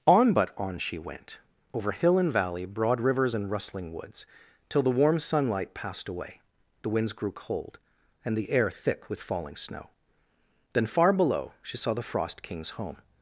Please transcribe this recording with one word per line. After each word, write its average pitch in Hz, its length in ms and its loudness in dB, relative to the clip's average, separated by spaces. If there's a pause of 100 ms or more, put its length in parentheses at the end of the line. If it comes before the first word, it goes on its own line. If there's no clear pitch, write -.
On 208 260 8
but 101 240 2
on 95 220 -6
she - 180 -6
went, 78 420 -12 (340)
over 104 180 -2
hill 175 260 4
and 180 140 2
valley, 92 340 0
broad 110 340 0
rivers 127 360 0
and 101 180 -2
rustling 92 420 -6
woods, - 320 -12 (440)
till 143 120 2
the 127 80 4
warm 147 300 4
sunlight 123 540 0
passed - 340 -10
away, 87 320 -8 (440)
the 110 60 -2
winds 110 220 2
grew 101 200 -4
cold, - 500 -8 (440)
and 110 140 -2
the 107 120 -4
air 120 200 2
thick - 400 -4
with 107 100 -6
falling 80 360 -6
snow. - 340 -10 (840)
Then 117 120 2
far 170 260 4
below 127 500 0
she - 160 -10
saw 117 160 -2
the - 100 -4
Frost - 380 -4
King's 82 300 -8
home. 90 260 -8 (240)